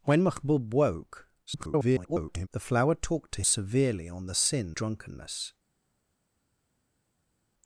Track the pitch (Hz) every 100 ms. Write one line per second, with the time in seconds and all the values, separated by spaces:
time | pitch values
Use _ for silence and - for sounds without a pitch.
0 | - 151 185 - 139 147 113 120 139 82
1 | - - - _ - - 78 147 120 131
2 | 90 147 80 - 92 - - 120 135 165
3 | - 170 _ - 95 - 98 123 135 98
4 | 85 87 92 90 - 139 92 80 110 107
5 | - 67 - - - _ _ _ _ _
6 | _ _ _ _ _ _ _ _ _ _
7 | _ _ _ _ _ _